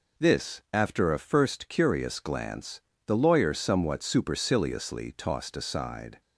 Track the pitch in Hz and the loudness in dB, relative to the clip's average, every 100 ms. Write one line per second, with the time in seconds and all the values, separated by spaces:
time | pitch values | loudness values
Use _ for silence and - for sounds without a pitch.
0 | _ _ 165 73 - - _ 107 107 - | _ _ 4 4 0 -14 _ 0 0 2
1 | 87 76 - 151 135 - - - 160 76 | 2 2 2 2 2 -2 -6 0 2 2
2 | 62 - - 67 55 53 - - _ _ | -2 -6 -4 -4 -4 -10 -12 -16 _ _
3 | - 110 156 170 82 71 - 95 80 69 | -2 2 4 4 4 0 0 2 2 -2
4 | - 87 - 73 - 123 71 58 - 58 | 0 0 0 -4 0 0 0 -4 -8 -8
5 | 58 - - 65 - 73 - 76 62 57 | -8 -6 -4 -4 -6 -10 -6 -6 -6 -10
6 | 57 55 _ | -14 -18 _